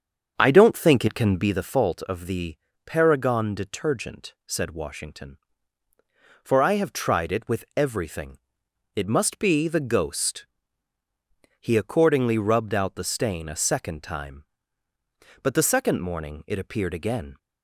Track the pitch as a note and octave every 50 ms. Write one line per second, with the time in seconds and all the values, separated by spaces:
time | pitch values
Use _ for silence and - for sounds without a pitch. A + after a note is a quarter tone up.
0 | _ _ _ _ _ _ _ - A2 C3 C#3 F#3 A3 A#3 - - - E3+ C#3 A2
1 | - A2 - - A#2 G#2 F#2+ E2+ G#2+ G2+ F#2 F#2 F2 - - C#3 A2+ F2+ D#2+ -
2 | - - F#2+ E2+ F2 F2 F#2+ F2+ F2 E2 D#2 _ _ _ _ _ _ - - D#3+
3 | E3 E3 D3+ C3+ B2 B2+ A#2+ A2+ A2 G#2+ G2+ F#2+ G2 - - - - D#3 C#3 G#2+
4 | - - G#2+ - - - _ _ _ - - - F2+ E2 E2 E2 D2+ D2 C#2+ -
5 | - D2+ - - C#2+ C#2 C#2 _ _ _ _ _ _ _ _ _ _ _ _ _
6 | _ _ _ _ _ _ _ _ _ - C3+ C3 C#3 E3+ G#3 G#3 G3+ - _ -
7 | - - A2 E2+ E2 D#2+ F2+ A2 - - - - - _ _ - D3 C3+ A2+ G#2
8 | E2 D#2+ - F2 D2 C2+ C#2 _ _ _ _ _ _ _ _ _ _ _ _ G#2
9 | F#2+ F#2+ A#2 E3+ G#3+ - - _ - G3 D#3+ D3 D#3 E3 D#3 E3 C#3 A2+ A#2 G2+
10 | E2 C#2+ - - - - - - - _ _ _ _ _ _ _ _ _ _ _
11 | _ _ _ _ _ _ _ _ _ _ _ _ _ - A#2 G#2+ G2 - - E3
12 | E3 D#3+ D3 C3+ B2+ A#2+ A2+ A2 G2+ G#2 A2 A#2 A2+ G2+ A2 G2+ G2 F#2 _ -
13 | F#2 - - - C#3 A2 F#2 E2 D#2+ D#2 D2+ - - - D#3 C3+ - - E2 D2+
14 | - - E2+ D2 C#2+ C#2 C#2 C#2 - _ _ _ _ _ _ _ _ _ _ _
15 | _ _ _ _ _ - - _ - C3+ - D#3+ D3+ - - C4 - A#3+ D#3+ F2
16 | E2 F2+ F2 D#2+ D#2 D2 D2 D2+ - - G#2 F#2+ F2+ _ - A2 F#2+ F2 F2+ E2+
17 | - G#2 B2 A#2 D2+ C#2 C2+ _ _ _ _ _